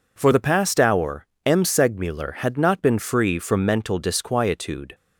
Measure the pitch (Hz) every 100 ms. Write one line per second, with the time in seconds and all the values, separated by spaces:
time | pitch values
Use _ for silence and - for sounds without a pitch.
0 | _ - 139 135 143 180 196 - 120 98
1 | 76 71 _ _ 135 170 185 - 131 98
2 | 87 76 71 - 123 127 165 196 139 113
3 | - 123 107 85 - 101 98 110 107 92
4 | 90 - - 123 113 82 - 69 67 -
5 | _